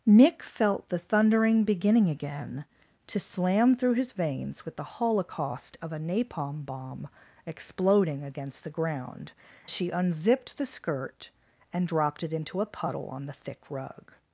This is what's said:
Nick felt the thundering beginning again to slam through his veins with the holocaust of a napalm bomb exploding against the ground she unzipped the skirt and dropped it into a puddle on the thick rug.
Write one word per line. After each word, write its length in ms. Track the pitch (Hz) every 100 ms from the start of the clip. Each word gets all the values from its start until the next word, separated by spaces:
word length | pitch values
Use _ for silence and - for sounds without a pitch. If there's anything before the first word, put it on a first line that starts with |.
Nick 360 | - 208 294 -
felt 480 | - - 214 196 -
the 80 | 175
thundering 640 | _ 214 220 220 220 226
beginning 460 | 214 185 202 226 185
again 560 | 143 143 143 120 123 - _ _ _
to 140 | - 208
slam 560 | - - 180 196 247
through 180 | 247 254
his 200 | 240 254
veins 520 | - 160 131 135 139
with 100 | -
the 80 | -
holocaust 920 | 147 - 233 214 175 - 139 127 - -
of 140 | 165
a 60 | 156
napalm 680 | 160 196 240 - 143 151
bomb 420 | 135 131 131 131 143 - - _
exploding 800 | - - - - 190 202 170 143
against 400 | 143 139 139 -
the 60 | 151
ground 600 | 156 165 147 127 - 147 _ - - -
she 200 | - 180
unzipped 680 | 175 180 160 185 269 - -
the 80 |
skirt 640 | 277 - - 139 139 _ - _ _ _ _
and 160 | 180 175
dropped 360 | 160 151 -
it 100 | 160
into 280 | 160 156 180
a 60 | 214
puddle 420 | - - 143 -
on 160 | 135 139
the 60 |
thick 280 | - - - -
rug. 440 | 139 131 - - _ _